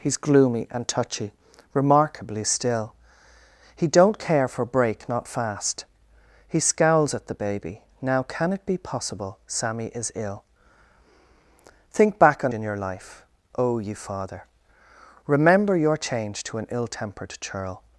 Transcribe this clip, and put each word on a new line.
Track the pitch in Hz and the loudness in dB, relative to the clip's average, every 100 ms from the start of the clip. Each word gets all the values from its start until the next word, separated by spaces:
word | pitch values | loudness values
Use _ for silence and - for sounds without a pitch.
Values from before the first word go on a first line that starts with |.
He's | 147 - | -4 -4
gloomy | 147 139 135 117 - | 4 6 6 2 -6
and | 120 - | -8 -4
touchy; | - 117 - 104 _ _ - _ | -4 -4 -6 -10 _ _ -20 _
remarkably | 143 139 143 151 - 98 107 | -2 4 4 4 -4 -10 -6
still; | 104 - 123 117 110 _ _ _ - - _ _ - | -2 -2 -2 -2 -6 _ _ _ -20 -20 _ _ -20
He | - | -4
don't | 165 175 196 214 | 4 6 6 4
care | - 151 131 | 0 2 2
for | - | -2
break | 120 131 120 104 - | 0 2 2 0 -6
not | 120 - | -6 -4
fast; | - 113 101 - - - _ _ _ _ _ _ | -6 -4 -4 -6 -8 -14 _ _ _ _ _ _
he | 165 | -2
scowls | - - 160 160 147 | 0 2 4 4 2
at | 117 - | -2 -8
the | |
baby; | - 104 101 82 101 _ _ | -6 -4 -4 -8 -14 _ _
now | 131 131 | -2 -2
can | 131 - 165 | -2 -4 -2
it | 196 | -2
be | - 185 | -4 -6
possible | - 123 - 98 98 - | -4 -8 -8 -8 -10 -12
Sammy | _ - 117 113 113 | _ -6 -4 -4 -8
is | 120 110 | -8 -8
ill? | - 104 101 _ _ _ _ _ _ _ _ _ _ _ _ - _ _ | -6 -8 -8 _ _ _ _ _ _ _ _ _ _ _ _ -20 _ _
Think | - 214 - | 2 2 6
back | 156 139 | 6 6
on | 131 | -2
in | 110 | -2
your | 110 104 | -4 -4
life, | 95 92 - - _ _ _ - | -4 -8 -14 -20 _ _ _ -2
oh, | 123 117 | 0 0
ye | 101 | -4
father; | 104 - 98 95 92 - _ _ _ _ - - - - | -8 -8 -8 -6 -10 -18 _ _ _ _ -20 -20 -16 0
remember | 143 160 196 202 180 | 4 6 6 4 2
your | 151 156 | 2 0
change | - 120 107 104 | -2 -4 -4 -8
to | - 113 | -8 -8
an | 107 | -6
ill | 120 117 | -4 -6
tempered | - 110 - 98 - | -6 -10 -10 -14 -12
churl. | - 98 95 92 _ | -10 -8 -8 -10 _